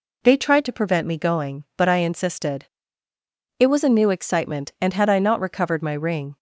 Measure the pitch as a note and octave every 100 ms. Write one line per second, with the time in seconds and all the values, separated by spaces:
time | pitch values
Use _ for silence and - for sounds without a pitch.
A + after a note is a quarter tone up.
0 | _ _ B3 C#4 - C#4+ C#4+ - G3+ F3+
1 | D#3+ D#3+ E3+ E3+ C#3 C#3 - - F3+ F3+
2 | E3+ E3+ F3+ - D3+ C#3 - _ _ _
3 | _ _ _ _ _ _ C4 C#4+ C#4+ A3
4 | G#3+ F#3 - F3 - D3 C#3 _ F#3 F#3
5 | G#3 G3 G3+ A3+ F#3 - F3 E3 D3+ D3
6 | D#3+ D#3+ C#3 C#3+